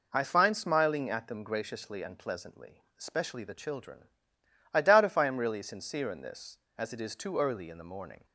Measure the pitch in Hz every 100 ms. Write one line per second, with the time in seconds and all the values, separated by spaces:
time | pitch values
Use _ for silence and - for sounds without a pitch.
0 | _ 131 139 175 202 214 180 156 156 151
1 | 123 113 - 110 104 110 107 120 - 101
2 | 87 90 - 87 - - 53 - _ _
3 | - 156 170 123 101 - - 139 - -
4 | - _ _ _ _ _ _ 156 147 214
5 | 208 - 143 131 117 107 101 101 - 151
6 | 127 82 65 - - - _ - 113 117
7 | 110 - 196 175 143 110 82 82 85 95
8 | 87 - _